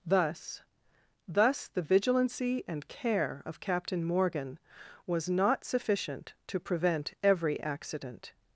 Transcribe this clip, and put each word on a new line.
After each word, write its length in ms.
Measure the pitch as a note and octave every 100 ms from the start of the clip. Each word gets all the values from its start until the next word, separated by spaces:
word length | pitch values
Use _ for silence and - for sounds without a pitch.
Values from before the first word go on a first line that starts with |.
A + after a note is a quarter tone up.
Thus 580 | D#3+ F#3+ D#3 E3 - - _ _ _ _ _ _ -
thus 400 | F#3 A#3 C#4 -
the 160 | -
vigilancy 800 | D#3 F#3+ B3 B3+ B3+ - B3 B3+ -
and 200 | D3+ -
care 560 | - A#3 G#3 C#3 C#3
of 140 | - -
Captain 440 | - F3 - F3
Morgan 540 | E3 F3 F#3 D#3+ C3+ C#3 _ - - -
was 240 | - E3+ E3
not 340 | F3+ G3+ -
sufficient 720 | - B3 - G3+ - C3+ - - -
to 120 | F3+
prevent 540 | - F3 F3 D#3+ D3 -
every 380 | G3+ F#3 E3 D3+
accident. 760 | D#3 C#3+ - D3+ C3 A#2+ - _ _